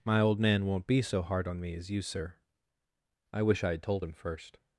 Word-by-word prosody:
"My 110 Hz, -1 st, +5 dB
old 110 Hz, -1 st, +4 dB
man 105 Hz, -3 st, +5 dB
won't 95 Hz, -1 st, -2 dB
be 130 Hz, +1 st, +5 dB
so 100 Hz, -4 st, -1 dB
hard 95 Hz, +1 st, -2 dB
on 90 Hz, 0 st, -5 dB
me 85 Hz, -1 st, -6 dB
as 85 Hz, +3 st, -10 dB
you, 100 Hz, 0 st, -1 dB
sir. 90 Hz, -2 st, -6 dB, 1.0 s
I 105 Hz, -, -2 dB
wish 105 Hz, -3 st, +3 dB
I 90 Hz, -, +2 dB
had 80 Hz, -1 st, -5 dB
told 100 Hz, -1 st, -1 dB
him 80 Hz, -2 st, -7 dB
first." 80 Hz, 0 st, -9 dB
95 Hz, 240 wpm, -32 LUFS, 90-105 Hz, 1.0 s, My